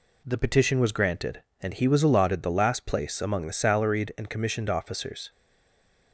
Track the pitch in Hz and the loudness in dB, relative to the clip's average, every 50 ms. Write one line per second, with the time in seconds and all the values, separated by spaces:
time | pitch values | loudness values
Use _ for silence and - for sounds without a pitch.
0 | _ _ _ _ _ 127 123 117 - 120 - 135 127 - 139 127 127 110 107 - | _ _ _ _ _ -4 -2 -2 -2 4 4 4 4 4 2 2 2 2 2 0
1 | 104 92 85 - - 62 - - _ _ _ _ - 95 85 - 123 127 143 143 | 0 0 0 -2 -6 -6 -8 -8 _ _ _ _ -8 -8 -2 0 2 4 4 4
2 | 156 151 127 101 95 90 95 85 78 90 85 95 104 117 123 - _ - - - | 4 6 6 6 4 4 0 -2 -2 -2 0 2 2 2 0 -2 _ -4 -4 -4
3 | 73 73 - - 90 101 104 92 80 80 - - - 110 104 107 110 110 104 104 | -4 -6 -6 -6 -4 -2 -2 -4 -4 -6 -6 0 2 2 2 2 2 2 0 0
4 | 104 104 - - 110 - - 110 113 113 - - 110 101 92 82 - - - - | -2 -4 -6 -10 -10 -8 -4 -4 -2 -2 -2 -4 -2 -2 -2 -2 -4 -6 -10 -8
5 | - - - - - - _ _ _ _ _ _ _ _ _ _ _ _ _ _ | -8 -10 -10 -12 -14 -16 _ _ _ _ _ _ _ _ _ _ _ _ _ _
6 | _ _ | _ _